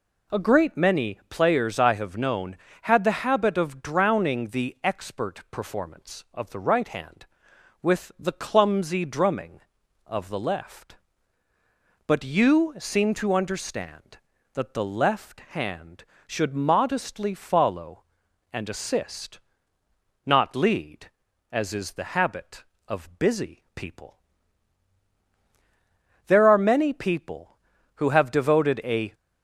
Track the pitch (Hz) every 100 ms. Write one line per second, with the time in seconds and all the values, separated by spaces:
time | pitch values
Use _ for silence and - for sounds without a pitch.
0 | _ _ _ 208 180 277 320 - 180 180
1 | 110 95 _ - 165 151 113 107 120 104
2 | 104 101 135 110 92 95 - - - 226
3 | 202 196 247 269 214 180 160 135 147 160
4 | 202 220 170 123 113 127 127 - 180 -
5 | - - 104 - - - 104 104 85 80
6 | - - - - 113 98 104 233 - 95
7 | 80 - - _ _ _ _ _ 165 180
8 | - - 156 - - 214 208 196 160 180
9 | 165 131 190 127 85 82 _ _ _ _
10 | - 110 95 101 127 196 - - - -
11 | _ _ _ _ _ _ _ _ _ _
12 | - 151 131 156 247 311 320 254 - 202
13 | 208 214 208 185 185 190 - 110 85 76
14 | _ - _ _ _ - 127 - 101 101
15 | 156 214 - - - 170 110 85 82 87
16 | - _ _ - 147 139 143 175 254 269
17 | - - 208 190 - 175 127 90 82 -
18 | _ _ _ _ _ 117 107 107 - 240
19 | - - - - _ _ _ _ _ _
20 | _ _ - 139 110 127 196 156 76 76
21 | - _ _ _ _ 117 98 104 95 -
22 | 92 180 180 90 _ - _ _ _ 98
23 | - - 175 220 82 - _ - - -
24 | 71 _ _ _ _ _ _ _ _ _
25 | _ _ _ _ _ _ _ _ _ _
26 | _ _ _ 196 214 208 202 262 302 277
27 | - 170 - 78 85 _ _ _ _ _
28 | 143 156 131 147 135 156 147 131 127 113
29 | 107 _ _ _